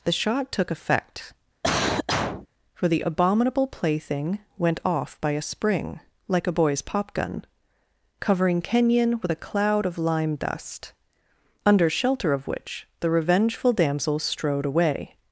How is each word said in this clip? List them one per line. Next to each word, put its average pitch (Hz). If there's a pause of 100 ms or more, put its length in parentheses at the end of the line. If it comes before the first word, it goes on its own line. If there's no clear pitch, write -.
The 175
shot 262
took -
effect, - (1400)
for 180
the 160
abominable 220
plaything 156 (180)
went 170
off 156
by 151
a 147
spring, - (280)
like 180
a 175
boy's 156
popgun, - (760)
covering 180
Kenyon 233
with -
a -
cloud 208
of 170
lime 160
dust, - (760)
under 180
shelter 254
of 139
which - (140)
the 165
revengeful 185
damsel 151
strode 143
away. 147 (140)